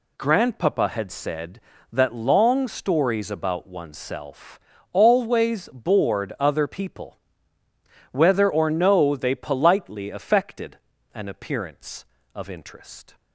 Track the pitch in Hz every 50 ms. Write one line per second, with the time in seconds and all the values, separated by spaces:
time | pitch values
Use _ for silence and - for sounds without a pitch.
0 | _ _ _ - - 135 151 180 233 247 - _ - 156 - - 107 95 - 117
1 | 107 95 - - - 98 82 80 82 85 95 113 _ _ - - _ _ - 120
2 | 131 120 110 117 113 127 151 190 220 240 262 269 269 254 - - - 202 175 156
3 | 139 123 113 107 101 90 104 87 92 95 90 87 - 92 92 87 85 76 78 -
4 | - - 95 76 73 73 71 - - - - - _ _ _ _ _ _ - 185
5 | 214 233 247 254 240 220 240 226 226 233 233 196 - - 135 123 110 165 196 202
6 | 156 123 107 101 101 95 - - 139 147 139 151 147 139 - - 196 185 _ -
7 | 82 67 _ _ _ _ _ _ _ _ _ _ _ _ _ _ _ _ _ -
8 | - _ - 127 156 180 190 185 202 196 - 160 156 156 156 165 180 196 202 185
9 | 151 143 143 123 131 127 131 - - - 139 131 143 170 185 202 - - 107 104
10 | 98 101 92 101 - - 214 196 - - - - 87 73 - _ _ _ _ _
11 | _ _ _ 117 101 101 98 _ - - 147 117 98 80 71 _ - - - -
12 | - _ _ _ _ _ _ 104 95 98 92 82 76 - - - - - - -
13 | - - _ _ _ _